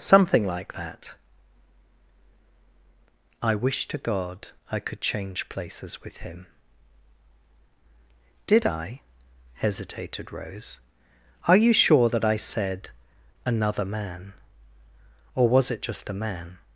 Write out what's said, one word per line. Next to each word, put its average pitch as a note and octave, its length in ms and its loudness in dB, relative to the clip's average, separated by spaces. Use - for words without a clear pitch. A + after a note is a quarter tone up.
"Something F3 460 6
like F2+ 260 -6
that. E2 400 -10
I A2+ 140 2
wish A2+ 360 -2
to C#3 100 -6
God F#2 480 -4
I G#2+ 80 -2
could - 200 -8
change G2 480 -6
places - 560 -8
with - 220 -14
him." F2 220 -12
"Did A3 180 4
I," F2 380 -4
hesitated - 800 -4
Rose, E2+ 480 -12
"are F#3 100 8
you A3+ 140 6
sure C3 380 6
that A2+ 160 0
I A2 100 4
said G2 540 -4
another G#2+ 400 0
man, G2 480 -8
or B2+ 120 4
was C3 220 4
it A#2 140 -4
just - 260 -6
a G2 80 -4
man?" F#2 400 -6